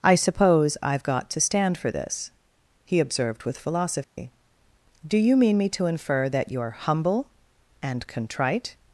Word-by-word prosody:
"I 185 -1 +8
suppose 170 -5 +4
I've 140 -1 -1
got 130 -3 -2
to 155 - 0
stand 195 -2 +3
for - - -4
this," - - -5 0.5
he 180 -3 +1
observed 120 -6 -2
with 120 +2 -5
philosophy. 150 - -4 0.7
"Do 210 +7 +2
you 235 +5 +5
mean 225 -5 +5
me 200 0 +2
to 190 -1 -2
infer 145 -5 -1
that 135 -1 -2
you're 120 -3 -4
humble 175 - -1 0.5
and 130 -4 -5
contrite?" 130 - -3
155 Hz, 155 wpm, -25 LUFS, 130-185 Hz, 0.7 s, I